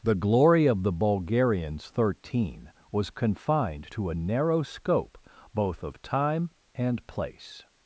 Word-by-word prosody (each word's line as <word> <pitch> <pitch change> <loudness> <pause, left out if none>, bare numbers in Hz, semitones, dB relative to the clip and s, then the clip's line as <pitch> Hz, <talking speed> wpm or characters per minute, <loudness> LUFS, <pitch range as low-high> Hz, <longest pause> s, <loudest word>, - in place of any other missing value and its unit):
The 110 -1 +3
glory 135 - +6
of 120 -9 +4
the 100 +2 +1
Bulgarians 100 -3 0
thirteen 110 - -2 0.2
was 105 -5 -2
confined 110 - -1
to 100 -6 -4
a - - -4
narrow 130 - +1
scope 140 - -2 0.4
both 95 -6 -1
of - - -10
time 150 +5 0 0.2
and 125 -3 -2
place. - - -9
110 Hz, 130 wpm, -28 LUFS, 95-135 Hz, 0.4 s, glory